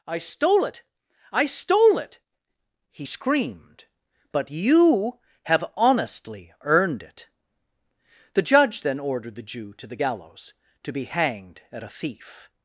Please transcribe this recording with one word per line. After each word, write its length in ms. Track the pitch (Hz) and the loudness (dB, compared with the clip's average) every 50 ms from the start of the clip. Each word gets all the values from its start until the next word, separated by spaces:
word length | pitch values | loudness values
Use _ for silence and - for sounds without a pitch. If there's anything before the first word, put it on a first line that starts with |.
| _ | _
'I 100 | - 165 | -8 -6
stole 480 | 170 - - - _ 294 359 403 403 262 | -2 0 -2 0 _ 2 4 4 2 2
it! 180 | 147 - - _ _ _ _ _ _ _ _ _ _ | 0 -6 -12 _ _ _ _ _ _ _ _ _ _
I 140 | - 220 294 | -2 0 0
stole 520 | 277 - - - - 359 427 453 453 370 165 | 2 0 0 2 2 4 6 6 6 6 4
it!' 200 | 113 - - _ _ _ _ _ _ _ _ _ _ _ _ _ _ _ | -4 -10 -16 _ _ _ _ _ _ _ _ _ _ _ _ _ _ _
he 160 | _ - 143 | _ -8 -4
screamed; 800 | 127 - - - 254 294 294 220 135 95 82 73 73 76 - - _ _ _ _ _ _ _ _ _ | -4 -4 -2 -2 -2 -2 0 -2 -4 -8 -14 -20 _ _ -20 -20 _ _ _ _ _ _ _ _ _
'but 180 | - 143 135 - | -4 -4 -4 -4
you 680 | 143 160 185 240 302 339 339 339 277 190 202 240 - _ _ _ _ _ _ | -8 -4 2 4 6 6 6 6 4 2 0 -4 -6 _ _ _ _ _ _
have 200 | - 165 151 160 - _ | 0 0 0 0 -4 _
honestly 760 | - 220 254 269 214 127 - - - _ 113 110 101 87 82 _ _ | 2 4 4 4 2 0 -2 -4 -4 _ -8 -16 -16 -16 -20 _ _
earned 420 | - 147 151 170 190 180 139 104 | -2 2 2 2 2 0 -4 -8
it.' 260 | - - _ - - _ _ _ _ _ _ _ _ _ _ _ _ _ _ _ _ _ _ _ _ _ _ | -10 -16 _ -20 -20 _ _ _ _ _ _ _ _ _ _ _ _ _ _ _ _ _ _ _ _ _ _
The 80 | 196 | -2
Judge 400 | 170 - 269 285 285 240 208 - | 0 4 4 4 4 4 0 -4
then 180 | - 143 135 143 | -4 -4 -4 -4
ordered 340 | 143 143 131 123 107 117 107 | -4 -4 -6 -6 -6 -10 -14
the 80 | 117 | -14
Jew 300 | 110 104 - 120 107 104 98 | -12 -12 -12 -12 -12 -14 -16
to 120 | - - | -18 -16
the 100 | 107 120 | -16 -6
gallows 600 | 113 143 131 120 98 85 82 80 - - - _ _ _ _ _ _ | -4 -4 -4 -4 -8 -12 -20 _ -16 -16 -16 _ _ _ _ _ _
to 100 | - 156 | -14 -10
be 120 | 127 139 123 | -8 -8 -10
hanged 560 | - - 175 165 139 117 101 95 90 85 - _ _ | -6 -4 -4 -4 -4 -4 -8 -16 -20 -20 -20 _ _
at 120 | - 117 107 | -14 -14 -14
a 40 | 113 | -14
thief. 640 | - - - 151 110 _ - - - - - _ _ _ | -12 -8 -8 -8 -10 _ -18 -20 -20 -20 -20 _ _ _